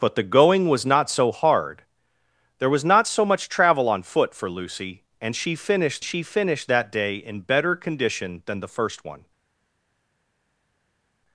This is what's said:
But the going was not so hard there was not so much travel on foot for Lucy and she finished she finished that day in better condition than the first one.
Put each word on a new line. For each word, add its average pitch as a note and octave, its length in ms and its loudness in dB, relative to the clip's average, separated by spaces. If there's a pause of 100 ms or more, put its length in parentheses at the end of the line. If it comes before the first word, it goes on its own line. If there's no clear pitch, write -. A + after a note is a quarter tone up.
But A#2 140 -2
the A#2 80 0
going D#3+ 440 6
was B2+ 180 0
not C#3 240 2
so B2 220 0
hard F#2+ 520 0 (760)
there C3 80 0
was C#3+ 160 0
not G3+ 220 4
so - 180 0
much G3 240 0
travel D#3 400 2
on G2 140 0
foot C3+ 320 0
for G2 160 -6
Lucy F#2 540 -10 (180)
and A2+ 120 -6
she E3+ 220 -6
finished F3+ 460 -2
she F3 220 -8
finished F3+ 440 -4
that A#2+ 240 0
day G2+ 240 -4
in G#2 260 -12
better D3+ 340 0
condition A2+ 720 -6
than G2+ 140 -6
the F#2+ 80 -10
first - 360 -6
one. D2+ 220 -16 (2000)